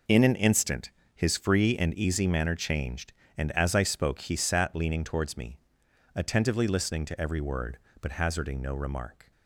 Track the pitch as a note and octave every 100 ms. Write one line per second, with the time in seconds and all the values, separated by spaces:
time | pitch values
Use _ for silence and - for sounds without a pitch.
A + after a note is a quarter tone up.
0 | - A2 B2+ A#2+ A2 G#2+ - B1+ - _
1 | _ _ E2 - - G2 A2 A#2+ E2+ F2
2 | G2 F2+ F#2 E2+ D#2+ E2+ - D#2 B1+ C2
3 | - _ _ - D2+ E2+ F2 G#2 F#2 -
4 | D2 C#2 - F2 - F2 F2+ E2 E2 D#2+
5 | D#2 E2 D#2 - A#1+ C2 _ _ _ _
6 | _ - F#2 A2 A2 A2 A2+ F#2 - D#2+
7 | D2+ - D#2 D#2+ C#2+ C2 A#1 A1+ _ -
8 | - - E2+ E2 C#2+ C2+ C2 C#2 C#2 C2+
9 | A#1+ _ - _